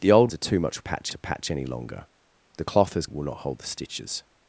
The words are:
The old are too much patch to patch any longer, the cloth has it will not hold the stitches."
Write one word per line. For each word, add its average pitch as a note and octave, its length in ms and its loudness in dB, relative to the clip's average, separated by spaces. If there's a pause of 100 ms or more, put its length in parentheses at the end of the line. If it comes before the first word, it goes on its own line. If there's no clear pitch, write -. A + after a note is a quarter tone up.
The G2 100 6
old A2+ 200 8
are E2 60 -8
too G2 220 0
much - 260 -4
patch - 300 -8
to - 100 -10
patch - 300 -6
any C#2 160 -2
longer, A#1+ 420 -8 (500)
the D#2+ 80 -4
cloth - 300 4
has E2 120 -2
it - 80 -12
will D2 100 -6
not C#2+ 160 -6
hold C2+ 200 -6
the - 80 -14
stitches." - 580 -10 (240)